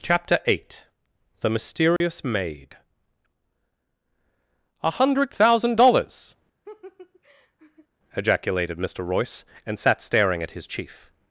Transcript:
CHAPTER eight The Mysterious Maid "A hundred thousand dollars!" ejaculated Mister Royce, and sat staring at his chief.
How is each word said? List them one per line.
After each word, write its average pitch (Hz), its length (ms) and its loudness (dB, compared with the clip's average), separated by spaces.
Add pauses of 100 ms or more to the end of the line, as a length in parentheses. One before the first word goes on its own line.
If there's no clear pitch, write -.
CHAPTER - 440 0
eight - 380 -4 (560)
The 113 80 0
Mysterious 165 720 -2
Maid 87 520 -6 (2000)
"A 156 80 0
hundred 269 400 2
thousand 233 480 2
dollars!" 226 580 4 (1800)
ejaculated 92 600 -2
Mister 92 260 -6
Royce, 92 400 -2 (220)
and 107 120 -6
sat 120 220 0
staring 95 420 0
at 82 100 -8
his 87 140 -12
chief. - 460 -12 (180)